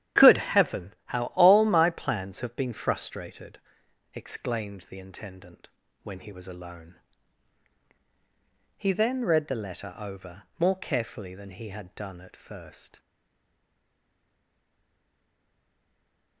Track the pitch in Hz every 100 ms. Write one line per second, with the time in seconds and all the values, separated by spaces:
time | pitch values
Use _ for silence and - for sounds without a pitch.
0 | _ - 269 120 - 208 180 104 87 -
1 | - 123 120 - 180 208 220 175 170 170
2 | - 107 95 - 120 - 127 - - 104
3 | - 98 90 - 92 - _ _ _ _
4 | _ - - - 127 117 104 98 - 95
5 | 95 - 101 92 95 - - _ _ _
6 | 107 92 104 92 92 90 87 87 82 -
7 | _ _ _ _ _ _ _ _ _ _
8 | _ _ _ _ _ _ _ _ 196 185
9 | 226 262 220 156 147 120 98 90 98 101
10 | 104 98 87 90 - _ 175 190 - 131
11 | 117 - 92 92 101 92 110 101 92 -
12 | 101 90 92 - - 98 80 - - -
13 | _ _ _ _ _ _ _ _ _ _
14 | _ _ _ _ _ _ _ _ _ _
15 | _ _ _ _ _ _ _ _ _ _
16 | _ _ _ _